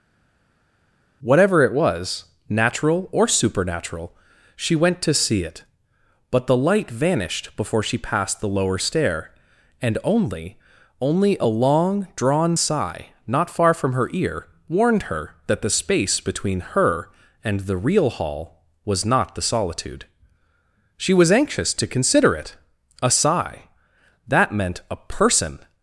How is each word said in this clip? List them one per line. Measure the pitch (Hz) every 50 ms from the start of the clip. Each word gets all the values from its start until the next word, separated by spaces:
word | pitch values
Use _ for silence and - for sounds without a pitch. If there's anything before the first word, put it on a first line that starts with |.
| _ _ _ _ _ _ _ _ _ _ _ _ _ _ _ _ _ _ _ _ _ _ _ _
Whatever | - 113 131 160 196 196 190 160 131
it | 107 110
was, | 139 165 117 85 85 92 - - - - _ _ _ _ -
natural | 104 110 113 120 - - 151 151 165 180 190 -
or | - 151 220
supernatural, | 240 - - - 107 - 104 90 90 85 82 - - - 82 85 - _ _ _ _ _ _ _ _ _
she | - - - 170
went | 147 165 180 175 175 -
to | 165 143
see | - - - 113 98 85
it; | 78 - - - _ _ _ _ _ _ _ _ _ _ _ _ _
but | - 127 -
the | - 131
light | 123 135 165 202 214 180 -
vanished | 117 113 147 180 185 123 90 82 - - - - -
before | - 107 - - 110 104
she | - - 113 - -
passed | - 104 98 - - -
the | - 101 98
lower | 98 98 95 95 92
stair, | - - - 160 151 101 82 78 - - _ _ _ _ _ _ _ _ _ _ -
and | 117 107 - -
only | 139 202 233 196 113 90 80 80 92 - _ _ _ _ - - _ _ _
only | 127 139 160 185 202 202 190
a | - 120
long | 117 110 110 123 135 143 156 170 185 202 202 190 - _
drawn | - 120 131 143 156 165 170 170
sigh | 160 - - 156 143 104 85 80 82 - - _ _ _
not | 107 113 147 170 -
far | - - 170 165
from | 165 - - 135
her | 123 127 117 -
ear | - 185 160 85 78 78 - _ _ _ _ -
warned | 151 190 233 240 226 196 - -
her | 82 78 73 - - _ _
that | - 107 -
the | - 107
space | - - - - 196 170 101 - - -
between | - 101 95 - - 101 95 90
her | - - - 196 185 120 85 82 - - _ _ _ _ _ _
and | - 113 101 98
the | 92 98 98 90
real | 98 139 196 214 160 117
hall | - - 87 76 73 73 82 - _ _ _ _ _ _ _
was | 107 101 90 -
not | 107 127 127 101 - -
the | -
solitude | - - 127 117 104 85 82 - - - 67 69 - _ _ _ _ _ _ _ _ _ _ _ _ _ _ _ _ _ _
she | _ - -
was | 190 180 175 160
anxious | 196 240 302 - - - 87 -
to | - - -
consider | - - 123 127 - - 294 285 151 87
it. | 76 73 - - - _ _ _ _ _ _ _ -
A | - 123
sigh! | - - - 147 170 170 101 82 - - - _ _ _ _ _ _ _ _ _ _ _ _
That | - 135 165 202 -
meant | 104 104 98 90 87 - - _
a | -
person. | - _ _ - - - - - - 98 78 69 - - _ _ _